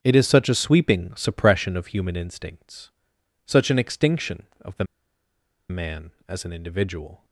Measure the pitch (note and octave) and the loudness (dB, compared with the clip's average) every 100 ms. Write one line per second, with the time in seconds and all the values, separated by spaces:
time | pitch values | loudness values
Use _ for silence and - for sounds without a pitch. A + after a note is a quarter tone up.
0 | B2+ C3 B2+ C#3 B2+ A#2+ - D#3+ D#3 F#2+ | 6 4 6 4 4 -2 4 4 4 0
1 | F2 - - - A2 F#2+ - F2 - G#2 | -2 -6 -6 2 4 4 0 -6 -4 -4
2 | F2+ F2 F2 - - E2 _ - - _ | -4 -4 -8 -10 -14 -14 _ -20 -20 _
3 | _ _ _ _ - C#3 - C3 A#2 - | _ _ _ _ 2 2 4 0 -2 0
4 | D3+ D#3+ - E2+ _ _ - - G2 _ | 0 0 -6 -10 _ _ -18 -6 -6 _
5 | _ _ _ _ _ _ - F2+ E2 D#2 | _ _ _ _ _ _ -10 -8 -8 -10
6 | E2 _ - F#2 F2+ E2+ E2+ F2+ F#2+ E2+ | -14 _ -12 -10 -10 -12 -8 -4 -4 -6
7 | D2 - _ | -14 -20 _